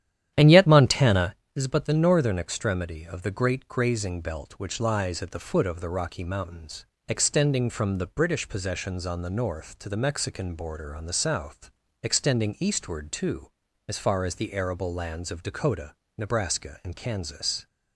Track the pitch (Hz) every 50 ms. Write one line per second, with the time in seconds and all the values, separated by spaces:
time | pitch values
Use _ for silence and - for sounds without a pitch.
0 | _ _ _ _ _ _ _ - 147 151 160 185 196 151 156 147 131 - - -
1 | 143 120 98 92 87 95 - _ _ _ _ 139 135 131 - 151 - - 151 156
2 | 160 175 185 170 127 113 95 90 - - - - - 113 92 90 87 82 85 78
3 | 80 - - 90 90 107 98 - 123 123 131 127 - _ - - 120 120 120 110
4 | 101 92 87 85 82 82 80 76 65 _ - - 101 90 - - 113 113 110 104
5 | 98 92 87 - 95 90 - - - - - 175 113 92 82 85 90 82 90 92
6 | 87 85 - - 90 85 95 101 92 85 87 85 80 78 - - - _ _ _
7 | _ - 113 - - - - 151 147 147 135 127 123 117 - - 113 98 98 92
8 | 90 - _ - 160 175 165 123 - - - 104 90 95 90 - - 101 92 92
9 | 85 87 87 87 85 87 95 113 127 104 80 78 - - - _ - 104 101 104
10 | 127 143 143 - - - - - 95 90 85 82 85 80 78 78 76 73 73 80
11 | 82 80 - - - 160 151 95 - - - _ - - _ _ _ _ _ _
12 | - 113 - - - 151 127 117 110 104 104 - 165 202 208 - - - 85 76
13 | 76 76 - - 190 175 107 - - - _ _ _ _ _ _ _ - 107 -
14 | - 117 98 92 92 90 - - 110 95 - 98 92 90 92 90 95 90 87 87
15 | 87 82 80 82 87 - - 82 - 98 - - - 151 104 80 73 - - _
16 | _ _ _ - 110 101 120 113 98 87 - - - 78 76 - - 92 85 -
17 | - 123 110 98 87 76 71 - - - - - - _ _ _ _ _ _